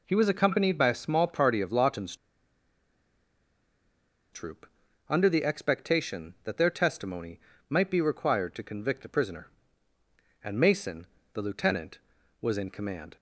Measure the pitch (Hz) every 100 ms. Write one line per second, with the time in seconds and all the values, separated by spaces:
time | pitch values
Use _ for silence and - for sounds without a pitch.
0 | _ 196 208 190 196 190 190 156 127 113
1 | - 156 170 - 135 110 90 117 135 110
2 | 92 - _ _ _ _ _ _ _ _
3 | _ _ _ _ _ _ _ _ _ _
4 | _ _ _ - 85 78 - _ _ _
5 | _ 151 190 165 143 - - 165 - 165
6 | - 90 80 - - - 170 - 170 -
7 | 95 87 85 82 _ _ _ 156 190 180
8 | 156 - 151 110 90 - - 104 110 135
9 | - - 107 82 - _ _ _ _ _
10 | _ _ _ _ - 104 175 202 - 82
11 | 87 _ _ - 104 101 95 92 78 -
12 | _ _ _ _ 120 101 98 - 104 90
13 | 78 -